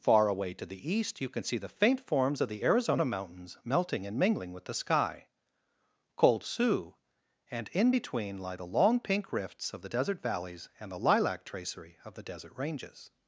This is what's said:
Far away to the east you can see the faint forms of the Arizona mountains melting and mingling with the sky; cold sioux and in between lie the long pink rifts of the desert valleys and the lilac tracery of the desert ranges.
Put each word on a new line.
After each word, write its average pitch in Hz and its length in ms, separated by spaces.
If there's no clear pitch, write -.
Far 107 260
away 95 280
to - 100
the 95 260
east 214 300
you 135 80
can 110 140
see 120 160
the 95 100
faint 254 320
forms 135 400
of 123 80
the 107 160
Arizona 160 400
mountains 90 640
melting 127 400
and 104 120
mingling 139 360
with 90 100
the 131 100
sky; 104 540
cold 120 260
sioux 135 540
and 117 220
in 233 180
between 113 480
lie 92 200
the 90 100
long 185 340
pink - 320
rifts - 400
of 92 80
the 95 80
desert 139 340
valleys 90 480
and 101 100
the 92 80
lilac 131 460
tracery 87 600
of 107 120
the - 80
desert 85 320
ranges. - 560